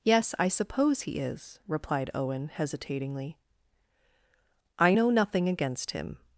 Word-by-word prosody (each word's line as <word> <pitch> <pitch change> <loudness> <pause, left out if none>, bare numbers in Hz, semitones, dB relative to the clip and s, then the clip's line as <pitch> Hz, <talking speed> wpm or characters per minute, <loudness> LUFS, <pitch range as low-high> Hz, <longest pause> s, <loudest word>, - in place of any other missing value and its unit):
'Yes, 225 0 +5
I 180 - +4
suppose 270 +9 +1
he - - -6
is,' - - -7
replied 150 -3 -2
Owen, 135 +1 -3
hesitatingly. 140 -1 -6 1.4
'I 175 +3 +8
know 230 +3 +5
nothing 200 -5 +3
against 145 -8 -2
him.' - - -8
170 Hz, 120 wpm, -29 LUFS, 140-215 Hz, 1.4 s, I